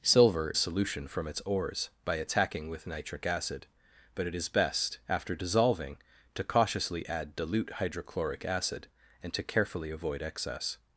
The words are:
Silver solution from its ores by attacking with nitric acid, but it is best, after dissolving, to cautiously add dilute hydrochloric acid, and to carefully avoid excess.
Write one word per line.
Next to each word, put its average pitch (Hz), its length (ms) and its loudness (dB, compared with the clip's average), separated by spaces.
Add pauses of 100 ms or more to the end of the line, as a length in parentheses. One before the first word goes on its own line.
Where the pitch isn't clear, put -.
Silver 92 520 6
solution 85 540 0
from 78 220 -4
its 76 140 -6
ores 95 480 -2 (140)
by 85 120 0
attacking 80 540 0
with 80 180 -8
nitric 78 360 -8
acid, 85 440 -2 (480)
but 90 100 -2
it 87 80 -4
is 85 140 -4
best, - 500 0 (100)
after 87 280 -2
dissolving, 87 640 2 (360)
to - 80 -4
cautiously 90 680 2
add 78 280 -4
dilute 90 380 -2
hydrochloric 87 720 -4
acid, 90 440 -4 (340)
and 85 120 -6
to 82 100 -2
carefully 82 480 0
avoid 78 320 -4
excess. - 540 -6 (180)